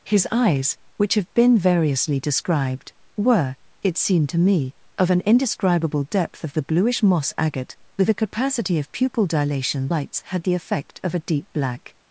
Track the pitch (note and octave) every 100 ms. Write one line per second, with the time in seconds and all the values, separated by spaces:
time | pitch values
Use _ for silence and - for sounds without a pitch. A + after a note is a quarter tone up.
0 | - G#3 - A#3+ A#3+ C#3 C3+ - - -
1 | G3+ G#3+ F3+ - B3 A#3 F3 F3 D#3 C3+
2 | - C#3 D3 C#3+ - D#3 C3+ C3 - _
3 | - - A3 G#3+ C3 C3+ - _ F#3+ E3+
4 | - F3 D3 E3 F3+ D3+ C3 - - -
5 | F3+ F3+ G3+ A#3+ C4 - F#3+ F3 D#3 D3
6 | C#3 G3+ E3+ - D3+ D#3+ C#3 D#3+ G#3+ A#3+
7 | G3+ F3 C#3 - D#3 C#3 B2+ - - -
8 | G3 G#3+ G#3+ - C4+ B3+ G3 E3 D3 -
9 | B3+ - F#3 D#3 C#3+ C#3 B2+ C#3 C3+ C#3+
10 | C#3+ - - F3+ F#3 E3+ - F3+ - -
11 | F3 E3+ - D3 - D3+ C3+ B2 - _
12 | _